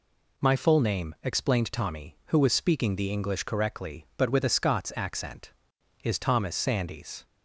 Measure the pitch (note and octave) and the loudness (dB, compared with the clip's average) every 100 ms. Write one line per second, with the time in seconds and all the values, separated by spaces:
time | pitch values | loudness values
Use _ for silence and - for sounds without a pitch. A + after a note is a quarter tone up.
0 | _ _ _ _ - C3+ - D#3 A2+ G2 | _ _ _ _ 2 4 4 4 4 0
1 | D#2+ - C3 - - B2 A2+ - G2 D#2 | -4 -6 -4 -2 2 2 2 -2 -4 -6
2 | D2 _ - D#3 C3+ - - D#3 A2+ F#2+ | -12 _ 0 4 4 4 0 2 0 0
3 | G2 G2+ G2+ F#2+ - G#2+ G#2+ - F2 D2 | -2 -2 -2 -4 -2 -2 -2 -4 -10 -10
4 | - - B2 C3 B2+ - D#3+ A2 - - | -16 -2 0 2 0 0 2 0 -2 -6
5 | F#2+ - C#2+ A#1+ - _ _ _ _ _ | -4 -6 -10 -12 -20 _ _ _ _ _
6 | A#2 - - B2 F#2 - - G#2+ E2+ D#2 | -4 -2 0 0 0 -2 -2 -2 -2 -8
7 | - - _ _ | -14 -16 _ _